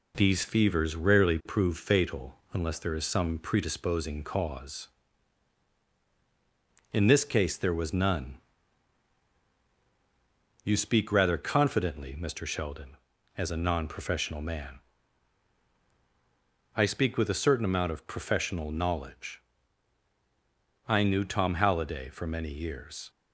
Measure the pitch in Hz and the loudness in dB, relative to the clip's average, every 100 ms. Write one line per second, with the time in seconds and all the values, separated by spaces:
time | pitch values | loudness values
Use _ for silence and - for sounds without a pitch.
0 | _ - 98 92 - 113 104 85 80 80 | _ 2 2 2 0 2 2 2 -2 0
1 | 87 101 90 80 - 110 92 82 - 101 | 4 6 6 2 -2 0 0 0 2 2
2 | 90 69 65 - _ 95 82 80 87 80 | 2 -4 -12 -18 _ -4 -2 -2 -4 -4
3 | - 98 85 80 - 107 80 - 92 85 | -2 0 0 -4 0 -2 -2 -4 -2 -2
4 | 78 73 73 101 82 67 69 - - _ | -4 -8 -4 -2 -2 -6 -12 -14 -16 _
5 | _ _ _ _ _ _ _ _ _ _ | _ _ _ _ _ _ _ _ _ _
6 | _ _ _ _ _ _ _ _ _ 110 | _ _ _ _ _ _ _ _ _ 4
7 | 101 139 - 117 90 - 95 82 80 90 | 6 6 4 2 2 0 -2 0 -2 0
8 | 98 82 65 65 _ _ _ _ _ _ | 2 0 -4 -14 _ _ _ _ _ _
9 | _ _ _ _ _ _ _ _ _ _ | _ _ _ _ _ _ _ _ _ _
10 | _ _ _ _ _ _ - 101 - 113 | _ _ _ _ _ _ 0 0 4 2
11 | - 101 90 85 - 143 147 107 87 69 | 4 4 4 2 0 2 2 2 -2 -6
12 | 67 71 80 - 82 - 76 71 69 69 | -10 -8 -8 -6 -6 -6 -6 -8 -14 -18
13 | _ _ _ - 82 82 87 85 78 - | _ _ _ -6 -4 -2 0 0 -4 -8
14 | - 85 - 78 80 80 69 69 _ _ | -4 -4 -4 -6 -6 -8 -10 -16 _ _
15 | _ _ _ _ _ _ _ _ _ _ | _ _ _ _ _ _ _ _ _ _
16 | _ _ _ _ _ _ _ - 104 - | _ _ _ _ _ _ _ 0 0 2
17 | 135 - 107 98 147 127 104 92 90 78 | 0 2 0 2 2 2 2 0 0 -4
18 | - - - 101 - 87 78 78 87 82 | -8 -12 -2 -2 0 -4 -4 -2 -2 -2
19 | 67 - - - _ _ _ _ _ _ | -6 -14 -18 -18 _ _ _ _ _ _
20 | _ _ _ _ _ _ _ _ - 107 | _ _ _ _ _ _ _ _ 0 2
21 | 101 95 98 - 92 87 101 87 78 73 | 4 2 0 0 0 2 2 2 -2 -6
22 | 67 - 85 82 82 73 82 64 - - | -10 -8 -6 -4 -6 -6 -8 -8 -12 -16
23 | - _ _ | -16 _ _